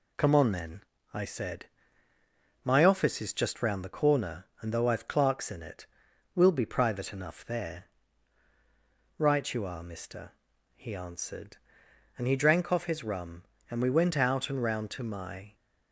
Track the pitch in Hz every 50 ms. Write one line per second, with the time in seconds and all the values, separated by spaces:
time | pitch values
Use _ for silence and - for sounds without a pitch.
0 | _ _ _ - - 143 147 147 135 117 98 87 85 80 82 101 _ _ _ _
1 | _ _ - 104 101 - - - 107 90 87 85 - _ _ _ _ _ _ _
2 | _ _ _ _ _ _ _ _ _ _ _ _ _ 127 131 139 160 185 196 -
3 | - 131 - - 110 101 - - 123 - - - - 110 101 95 92 95 - -
4 | - 147 147 131 101 85 82 85 - _ _ _ - 110 110 117 120 120 117 -
5 | - - - 151 139 135 131 - - - 101 85 80 80 - - - _ _ _
6 | _ _ _ _ _ _ _ 185 175 190 170 143 - - - - 127 117 104 95
7 | 92 - - 95 92 85 - - - - 120 117 98 82 82 87 - _ _ _
8 | _ _ _ _ _ _ _ _ _ _ _ _ _ _ _ _ _ _ _ _
9 | _ _ _ _ 156 147 147 147 135 - - 123 101 90 87 82 85 87 85 -
10 | - - - 92 87 85 _ _ _ _ _ _ _ _ _ _ - 123 104 92
11 | 90 90 85 - - - - 92 90 101 - _ _ _ _ _ _ _ - _
12 | _ _ _ - 123 127 135 131 143 151 160 180 175 - 180 170 - - 160 151
13 | - 110 101 92 87 85 87 85 _ _ _ _ _ _ 120 117 123 127 127 160
14 | 175 180 - 151 131 123 135 131 - - 139 135 120 113 110 110 110 104 - -
15 | 123 113 107 98 92 92 92 95 98 104 _ _ _ _ _ _ _ _